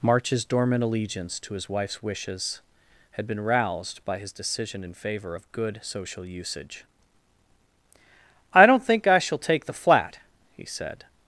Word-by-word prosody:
March's 120 0 +2
dormant 125 -1 +1
allegiance 105 -6 -4
to - - -12
his 95 -2 -8
wife's 100 0 -5
wishes 95 -2 -6 0.5
had 105 +1 -8
been 110 -1 -5
roused 115 +1 -1
by - - -4
his 100 0 -11
decision 100 -3 -5
in 90 -1 -13
favor 100 -2 -7
of 85 - -13
good 110 -2 -6
social 90 -2 -9
usage. 90 -1 -10 1.7
"I 185 - +13
don't 260 -1 +7
think 225 -4 +2
I 185 -1 +8
shall 155 -3 -2
take 160 -3 0
the - - -9
flat," - - +3 0.4
he - - -17
said. - - -9
110 Hz, 155 wpm, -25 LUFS, 95-125 Hz, 1.7 s, I